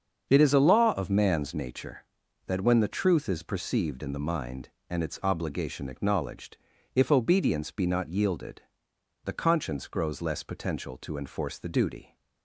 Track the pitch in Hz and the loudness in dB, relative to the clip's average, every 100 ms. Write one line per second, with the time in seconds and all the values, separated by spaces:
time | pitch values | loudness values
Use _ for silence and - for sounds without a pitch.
0 | _ _ _ 139 147 139 147 220 233 151 | _ _ _ 6 6 6 6 6 4 0
1 | 90 98 101 82 69 85 65 - 69 - | 2 4 4 2 0 -4 -6 -8 -12 -14
2 | _ _ _ _ - 95 104 120 107 - | _ _ _ _ -6 0 4 4 2 0
3 | 185 165 - 85 - 95 - 120 80 65 | 2 2 2 -4 -2 -6 -2 0 0 -2
4 | 69 71 76 82 62 65 - _ _ 87 | -6 -4 -2 -2 -4 -8 -12 _ _ -4
5 | 80 - 95 87 80 73 76 - 69 65 | -4 -2 -2 -2 -2 -4 -6 -6 -8 -2
6 | 101 98 65 57 - - _ _ _ - | 0 0 -2 -10 -16 -20 _ _ _ 0
7 | 131 143 117 190 143 78 76 - 90 90 | 2 2 4 2 2 0 -4 -2 0 0
8 | 76 92 104 80 57 - _ _ _ _ | -2 0 0 -2 -8 -14 _ _ _ _
9 | _ _ - - 165 170 - 71 - 98 | _ _ -10 -2 0 0 -2 -6 -4 -4
10 | 80 73 82 76 - 90 95 80 71 65 | -2 -2 -4 -4 -8 -6 -4 -4 -6 -12
11 | - 73 71 - 73 - 87 104 92 58 | -8 -8 -6 -6 -6 -6 -4 -2 -2 -4
12 | - _ _ _ | -16 _ _ _